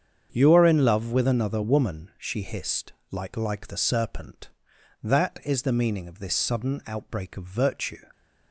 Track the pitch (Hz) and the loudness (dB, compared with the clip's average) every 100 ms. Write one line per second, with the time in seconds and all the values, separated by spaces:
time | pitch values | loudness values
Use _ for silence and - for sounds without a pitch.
0 | _ _ _ 120 143 170 170 156 127 110 | _ _ _ 2 6 8 8 6 4 4
1 | 117 123 127 123 104 107 107 143 117 80 | 2 2 2 2 0 -2 2 2 2 -4
2 | 82 _ - 110 98 101 - - - - | -14 _ -6 -6 -4 -6 -6 -8 -10 -20
3 | _ 95 95 117 110 104 - 90 - 120 | _ -8 -6 -4 -4 -4 -8 -6 -2 -2
4 | 113 - 67 - - _ _ _ _ _ | -2 -4 -8 -16 -20 _ _ _ _ _
5 | 110 135 180 - 151 139 135 120 120 101 | 0 0 0 -4 -4 -2 0 0 0 -4
6 | 87 90 95 - - 117 127 139 - 110 | -8 -10 -6 -4 -2 -2 -2 -6 -6 -10
7 | - 107 92 - 90 101 135 - - - | -6 -8 -6 -10 -8 0 0 0 -10 -10
8 | - _ _ _ _ | -20 _ _ _ _